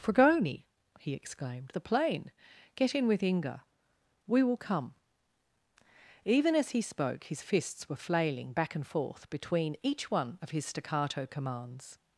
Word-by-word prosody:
"Fragoni!" 265 Hz, +8 st, +6 dB, 0.3 s
he 150 Hz, -4 st, -5 dB
exclaimed. 130 Hz, -1 st, -9 dB
"The 185 Hz, -, -4 dB
plane! 265 Hz, +8 st, +1 dB, 0.5 s
Get 260 Hz, 0 st, +3 dB
in 260 Hz, -5 st, +3 dB
with 210 Hz, -3 st, +4 dB
Inga! 180 Hz, -8 st, 0 dB, 0.6 s
We 255 Hz, +3 st, +6 dB
will 245 Hz, -1 st, +3 dB
come!" 185 Hz, -, -3 dB, 1.3 s
Even 290 Hz, +10 st, +5 dB
as 300 Hz, -4 st, +3 dB
he 240 Hz, -3 st, +1 dB
spoke 145 Hz, -, -3 dB
his 155 Hz, -3 st, -7 dB
fists 190 Hz, -5 st, -1 dB
were 150 Hz, -, -5 dB
flailing 155 Hz, -7 st, 0 dB
back 165 Hz, +3 st, -1 dB
and 145 Hz, -, -4 dB
forth -, -, -4 dB
between 155 Hz, 0 st, -1 dB
each 280 Hz, +2 st, -1 dB
one 175 Hz, -, -1 dB
of 160 Hz, -, -11 dB
his 155 Hz, -3 st, -3 dB
staccato 145 Hz, -3 st, -2 dB
commands. 130 Hz, -2 st, -8 dB
165 Hz, 150 wpm, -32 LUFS, 140-235 Hz, 1.3 s, Fragoni